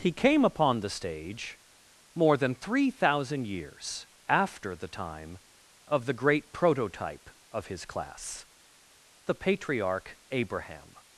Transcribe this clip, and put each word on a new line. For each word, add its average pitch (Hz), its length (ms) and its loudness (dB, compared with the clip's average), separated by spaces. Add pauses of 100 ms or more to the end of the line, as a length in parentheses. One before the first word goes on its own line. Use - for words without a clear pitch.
He 180 100 2
came 277 320 6
upon 147 360 4
the 98 100 -2
stage 87 680 -8 (560)
more 160 200 6
than 131 200 0
three 262 340 0
thousand 143 560 0
years - 640 -8 (200)
after 143 480 0
the 92 120 -10
time 82 500 -10 (480)
of 131 220 0
the 139 60 -2
great 143 380 2
prototype 110 800 0 (220)
of 107 160 -6
his 92 180 -8
class, - 640 -10 (760)
the 131 100 0
Patriarch 110 840 -2 (140)
Abraham. 92 680 -4 (180)